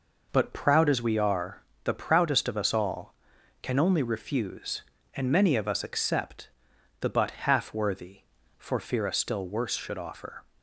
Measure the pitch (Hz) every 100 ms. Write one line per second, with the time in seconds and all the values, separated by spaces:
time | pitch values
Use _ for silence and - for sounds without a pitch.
0 | _ _ _ 139 - - - 147 156 127
1 | 117 107 104 95 90 - _ _ - 110
2 | - 165 165 135 - 104 98 113 101 92
3 | 87 _ _ _ _ _ - 127 180 175
4 | 120 110 - 135 98 92 - - - _
5 | _ - 131 165 202 120 104 98 - -
6 | - 147 - - - _ _ _ _ _
7 | 123 117 104 - - 131 - 110 104 95
8 | 92 101 _ _ _ _ - 123 - 120
9 | 101 - - 107 92 104 120 - - 95
10 | 85 85 - - _ _